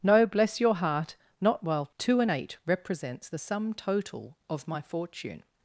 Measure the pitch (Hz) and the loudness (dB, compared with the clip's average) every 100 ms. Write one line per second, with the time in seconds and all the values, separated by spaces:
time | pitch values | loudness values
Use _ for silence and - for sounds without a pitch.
0 | 190 214 220 208 214 - 233 185 175 147 | 8 6 6 4 2 4 2 2 0 0
1 | 160 - _ _ 202 - 165 151 143 - | -4 -12 _ _ 0 2 -2 -2 -2 -4
2 | - 247 226 143 - - 160 180 - 170 | 0 2 2 0 -4 -10 -2 -2 -2 -6
3 | 131 127 - - - 208 220 214 - 202 | -6 -10 -10 -10 -6 -4 -4 -4 -2 -2
4 | - 113 110 - - 156 160 156 - 165 | -2 -10 -12 -18 -8 -8 -6 -8 -6 -6
5 | 175 - 117 78 _ _ | -6 -10 -10 -12 _ _